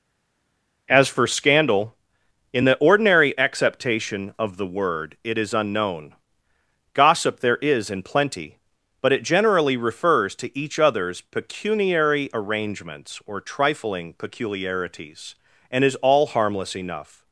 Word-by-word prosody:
As 135 0 +7
for 125 -2 0
scandal, 120 -5 +3 0.6
in 125 +1 0
the 130 0 +4
ordinary 175 -5 +5
acceptation 110 -6 -1
of 110 -5 -5
the 100 - -6
word, 80 -5 -6
it 115 -1 -5
is 110 -1 -3
unknown; 105 - -3 0.8
gossip - - +4
there 120 -1 +2
is 115 -8 -1
in 95 -2 -7
plenty, 130 - -3 0.5
but 130 - +2
it 135 - +2
generally 165 - +3
refers 115 - 0
to - - -10
each 150 +2 -6
other's 90 -12 +1
pecuniary 165 -9 -1
arrangements 105 -3 -7
or - - -10
trifling 110 - -3
peculiarities, 95 -5 -8 0.3
and 130 +2 +1
is 135 -1 +2
all 140 +3 +3
harmless 105 -4 -2
enough. 90 -2 -11
115 Hz, 120 wpm, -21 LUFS, 100-145 Hz, 0.8 s, As